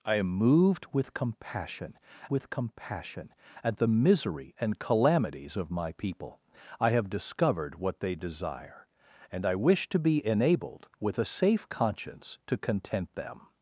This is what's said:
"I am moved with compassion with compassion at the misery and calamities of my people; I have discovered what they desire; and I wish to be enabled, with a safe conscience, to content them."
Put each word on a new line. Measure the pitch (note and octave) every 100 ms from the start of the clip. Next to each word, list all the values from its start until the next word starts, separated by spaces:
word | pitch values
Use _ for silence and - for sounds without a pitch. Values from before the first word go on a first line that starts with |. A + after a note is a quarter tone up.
"I | -
am | G#2+ F#2
moved | F#2 A#2 D3+ F#3+ F#3 -
with | C#3 C3
compassion | - B2 - - - - - F3+ - _ - -
with | C#3 -
compassion | - A#2+ - - F#2 - - - _ - -
at | A#2+ G#2+
the | A2+
misery | A2+ D3 G3 G#2 D2+ C2+ -
and | A2 G#2+
calamities | - A2 C3+ E3+ F3+ - C#3+ G2+
of | E2
my | F2 E2
people; | - G2+ - C#2+ - _ - - -
I | A#2
have | A#2+ G2
discovered | G2 - - E3 F2 D2 C#2+
what | F#2+ -
they | F#2+
desire; | F2 F2 D#2 F2 C2 - - _ _ _ - -
and | F#2+
I | F#2
wish | F#2+ C3 F#3+ -
to | F3+
be | D#3+ D3+
enabled, | A2 G#2+ C3+ F3 - - - _
with | G#2 G2+
a |
safe | A2 - F#3+ A3 -
conscience, | - A2 G2+ - - - -
to | - A#2
content | - G2+ - G#2 F2
them." | - D2+ - - _